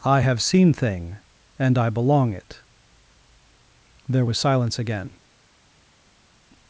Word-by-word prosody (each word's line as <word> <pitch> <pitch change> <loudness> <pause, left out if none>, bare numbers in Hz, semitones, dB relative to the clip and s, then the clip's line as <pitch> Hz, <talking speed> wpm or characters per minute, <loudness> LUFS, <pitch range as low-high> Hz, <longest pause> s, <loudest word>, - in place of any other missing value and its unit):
I 135 +1 +3
have 125 -3 0
seen 185 - +5
thing, 95 -8 -5 0.4
and 130 -2 +1
I 115 -1 +1
belong 120 0 +1
it." 90 - -17 1.5
There 130 -1 +1
was 115 -2 -2
silence 130 -5 0
again. 110 -5 -6
125 Hz, 105 wpm, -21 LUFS, 110-130 Hz, 1.5 s, seen